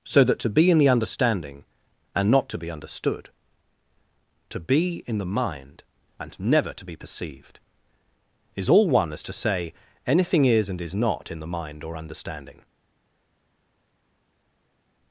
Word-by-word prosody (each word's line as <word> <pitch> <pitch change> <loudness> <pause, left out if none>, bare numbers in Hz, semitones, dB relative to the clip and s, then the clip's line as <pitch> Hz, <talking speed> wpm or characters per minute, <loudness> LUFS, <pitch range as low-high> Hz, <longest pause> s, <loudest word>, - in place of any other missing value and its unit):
So 140 -4 +6
that 125 - +1
to 115 - 0
be 160 - +5
in 165 - +5
the 145 -3 +6
understanding, 110 - 0 0.5
and 100 +2 +2
not 135 +1 +4
to - - -4
be 85 0 -7
understood; 75 -2 -5 1.2
to - - -6
be 165 - 0
in 110 -3 -3
the 100 - -4
mind 85 - -4 0.4
and - - -11
never - - +2
to - - -11
be - - -10
perceived, 75 -6 -8 1.0
is 95 -2 -3
all 205 -2 +7
one 85 - +2
as - - -5
to - - -5
say 90 -6 -1 0.3
anything 170 +1 +4
is 110 -5 +3
and 90 -1 -6
is 85 +1 -7
not 115 +2 -1
in 85 - -8
the 80 - -9
mind 80 -3 -7
or 80 +1 -7
understanding. 80 0 -10
100 Hz, 150 wpm, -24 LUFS, 80-130 Hz, 1.2 s, all